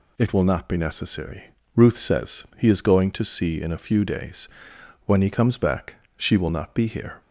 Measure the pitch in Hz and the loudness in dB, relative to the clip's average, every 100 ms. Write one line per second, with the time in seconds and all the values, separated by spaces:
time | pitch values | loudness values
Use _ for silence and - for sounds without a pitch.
0 | _ - 117 98 92 90 - 90 80 - | _ -2 0 2 2 0 -2 -4 -4 -6
1 | 87 - - - - _ _ - 120 - | -8 -10 -12 -16 -20 _ _ 6 6 6
2 | - 71 - - - - 117 98 - 92 | -2 -2 -2 -14 -18 0 2 2 4 4
3 | 95 - 107 - 85 80 82 82 - 104 | 2 -2 -6 -2 -2 -2 -6 -8 -2 -2
4 | 98 - - - - - - - - _ | 0 -6 -8 -12 -12 -14 -20 -20 -20 _
5 | - 98 98 - 120 123 80 - - - | 0 2 2 2 0 0 -2 -4 -10 -20
6 | _ _ - 104 85 82 - - 113 - | _ _ 0 2 2 -4 -4 -4 -4 -4
7 | - - _ | -12 -16 _